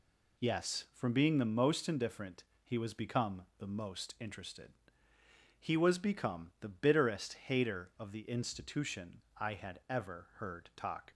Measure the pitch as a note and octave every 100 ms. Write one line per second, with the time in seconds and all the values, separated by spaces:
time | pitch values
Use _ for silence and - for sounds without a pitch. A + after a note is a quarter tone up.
0 | _ _ _ _ A#2+ F#2+ - - - -
1 | B2+ A#2+ D3+ D3+ A2+ A2 C3 E3 - D3+
2 | A#2 - F#2+ F2 _ _ _ A#2+ A2+ G2
3 | G#2+ C3+ A2 F#2 F2+ _ G2 G2+ G#2+ F#2
4 | - - A2+ F#2+ F2 - C2+ _ _ _
5 | _ _ _ - _ _ - D#3+ F3 F3+
6 | G3+ G3+ A2+ E2+ E2 _ G#2+ F#2+ C#3+ D3+
7 | B2 G2 - - - C3 A#2 F#2+ F2+ -
8 | G#2+ A2 G#2+ A#2+ A#2 - - D3 C#3+ -
9 | F2 F2+ _ - G#2+ G2 G2 F2 - B2+
10 | F#2+ F2 - - G#2 E2+ - - F#2+ E2
11 | -